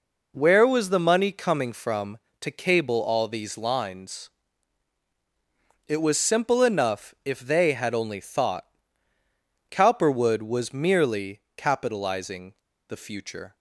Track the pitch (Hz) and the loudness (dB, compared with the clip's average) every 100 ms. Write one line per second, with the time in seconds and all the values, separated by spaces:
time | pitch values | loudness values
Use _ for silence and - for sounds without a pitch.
0 | _ _ _ 131 151 196 247 254 190 185 | _ _ _ 0 4 6 6 4 2 2
1 | 170 180 196 - - 151 127 - 120 107 | 4 4 2 -2 -2 -2 -2 -6 -4 -4
2 | 101 107 _ _ 147 - 185 175 135 117 | -6 -12 _ _ -12 -6 0 0 2 -2
3 | 107 113 110 113 107 - 113 131 104 92 | 0 -2 -2 -6 -8 -6 -2 -2 -4 -10
4 | 95 - - _ _ _ _ _ _ _ | -14 -16 -18 _ _ _ _ _ _ _
5 | _ _ _ _ _ _ _ _ - 151 | _ _ _ _ _ _ _ _ -6 0
6 | 156 147 - 220 233 247 247 185 117 104 | 2 2 2 0 2 2 4 4 0 -2
7 | - _ 139 135 123 160 170 123 120 117 | -8 _ -8 -8 0 2 2 0 -2 -2
8 | 113 98 - - 120 90 _ _ _ _ | -4 -8 -6 -2 -2 -4 _ _ _ _
9 | _ _ _ _ _ _ _ - 202 240 | _ _ _ _ _ _ _ 4 4 6
10 | 160 127 117 110 107 120 120 135 165 190 | 2 2 2 0 -2 -4 -4 -4 0 2
11 | 139 107 98 101 _ - 147 135 123 107 | 2 -2 -6 -12 _ -4 -2 0 -2 -4
12 | 98 95 92 92 92 _ _ _ _ 107 | -4 -4 -8 -12 -14 _ _ _ _ -14
13 | - 104 - 92 92 _ | -10 -12 -10 -14 -16 _